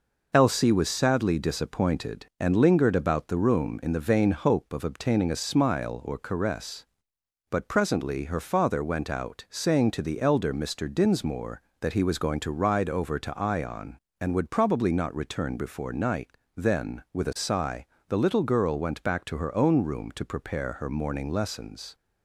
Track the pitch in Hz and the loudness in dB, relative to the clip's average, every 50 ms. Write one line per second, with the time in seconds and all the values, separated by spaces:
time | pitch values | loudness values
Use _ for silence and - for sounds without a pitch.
0 | _ _ _ _ _ _ - 139 135 120 - - - 120 107 92 82 - - - | _ _ _ _ _ _ 6 8 8 8 6 4 4 6 6 6 4 2 0 2
1 | 131 131 131 127 110 98 85 80 78 80 73 - 78 - - - 98 90 82 73 | 2 2 4 4 4 2 2 2 2 -2 -2 -2 -6 -6 0 0 2 2 2 0
2 | - - 53 - - _ _ _ - 90 92 107 135 170 185 165 143 117 92 90 | -2 -8 -10 -10 -14 _ _ _ 2 2 4 6 6 6 6 6 4 4 2 2
3 | 76 82 80 78 - - 90 87 98 123 120 85 71 55 57 55 - 82 80 82 | 2 2 0 0 -2 -2 -2 0 2 2 2 2 0 -2 -6 -4 -4 -2 -2 -2
4 | 76 110 110 107 107 101 90 - - 147 117 82 _ _ 80 71 - 80 69 - | 2 2 4 4 4 4 2 2 0 0 0 0 _ _ -8 -6 -6 -6 -6 -4
5 | - 127 117 107 92 82 78 - - - - 143 139 131 92 69 60 58 60 60 | -2 0 2 2 2 2 0 -2 -6 0 2 2 2 2 0 -2 -4 -6 -8 -8
6 | - 67 69 67 - - 95 85 98 107 78 57 - - - - - _ _ _ | -8 -8 -8 -8 -6 -6 -4 -2 -2 -2 -2 -6 -10 -14 -14 -14 -18 _ _ _
7 | _ _ _ _ _ _ _ _ _ _ - 87 - _ - 208 208 - - 82 | _ _ _ _ _ _ _ _ _ _ -4 -4 -4 _ 0 0 2 2 0 -2
8 | 67 69 69 67 71 71 85 85 - - - 185 180 127 - 73 73 78 85 80 | -2 -2 -4 -4 -4 -4 -4 -6 -4 -2 0 0 0 2 0 -2 -2 -2 -2 -4
9 | 73 - 71 65 64 60 - - - _ - - - 170 160 143 123 113 - - | -4 -4 -6 -6 -6 -8 -12 -16 -20 _ -10 -4 0 2 4 4 4 2 2 -2
10 | 78 80 76 - 123 143 147 127 - 76 67 71 76 - - - 82 71 71 160 | -4 -4 -4 0 0 0 2 2 0 -2 -2 -2 -4 -6 -6 -6 -6 -4 0 2
11 | 196 214 196 - - 78 67 62 58 57 58 - _ _ _ _ - 82 - 104 | 2 2 2 0 0 -4 -4 -4 -8 -10 -12 -14 _ _ _ _ -6 -2 0 2
12 | 92 90 85 - 78 78 76 76 - 80 73 76 95 104 104 101 98 82 73 92 | 2 2 0 0 0 -2 -2 -2 -4 -4 -2 0 0 2 2 2 0 0 -2 -4
13 | 82 71 76 71 - 78 73 - 101 104 104 87 69 60 58 53 52 57 62 - | -2 -2 -4 -4 -4 -6 -6 -4 -2 -2 -2 -2 -4 -6 -8 -10 -12 -12 -14 -18
14 | _ _ _ _ 90 90 87 92 87 - - - 226 220 185 120 117 92 85 90 | _ _ _ _ -2 0 0 0 0 0 0 0 2 2 2 2 2 2 2 2
15 | 85 65 - 76 73 _ - - 85 67 64 60 73 - - - 69 64 62 69 | 0 -2 -4 -6 -6 _ -4 -4 -2 -2 -2 -4 -6 -8 -6 -8 -8 -6 -4 -2
16 | 101 123 107 73 60 _ _ _ _ _ _ - 87 110 101 76 60 52 60 69 | -2 -2 -2 -4 -6 _ _ _ _ _ _ -2 0 0 2 2 -2 -6 -8 -10
17 | - _ - 87 85 73 69 - - - 110 95 82 67 62 60 - _ _ _ | -14 _ -4 -2 -2 -2 -2 -4 -4 -2 0 0 0 -2 -4 -8 -12 _ _ _
18 | _ _ 101 98 131 185 180 226 156 117 123 120 101 82 76 73 82 85 73 - | _ _ 0 2 2 2 2 2 2 2 2 2 2 2 0 0 -2 -4 -4 -4
19 | _ 98 90 87 - - 80 73 82 73 - 101 131 165 165 139 95 76 71 58 | _ -4 -4 -4 -4 -6 -6 -4 -6 -4 0 2 2 4 4 2 2 0 -4 -6
20 | 55 58 - - - - - 80 _ - - 76 67 64 64 - 73 69 69 76 | -6 -10 -8 -10 -8 -6 -8 -8 _ -6 -6 -4 -4 -4 -6 -6 -6 -4 -2 -2
21 | 76 73 71 69 67 71 80 101 107 98 - - 55 55 52 - - - - _ | -2 -2 -4 -4 -4 -4 -2 -4 -4 -4 -6 -12 -12 -14 -14 -16 -18 -18 -20 _
22 | _ _ _ _ | _ _ _ _